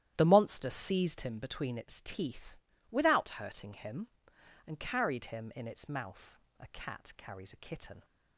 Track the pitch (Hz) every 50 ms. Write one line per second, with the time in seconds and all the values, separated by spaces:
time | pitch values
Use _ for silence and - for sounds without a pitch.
0 | _ _ _ - 160 165 190 208 214 - - - - 127 - - - - 196 185
1 | 180 165 - - - 127 113 107 107 - - - 147 127 120 117 - - - -
2 | - - - - 180 131 - - - - - - _ _ _ _ _ _ - 240
3 | 302 320 294 - - - - - 107 98 - - - 104 101 - - 107 113 160
4 | 226 _ _ _ _ - _ _ - - - - _ - 156 - - - - 247
5 | 240 175 135 120 - - 117 113 110 110 - 131 117 117 - - - - 147 135
6 | 117 95 - - - - - _ _ _ _ _ 127 - - - - - 107 -
7 | _ - - - - - 101 95 95 - - _ - - 160 - - - 87 80
8 | _ _ _ _ _ _ _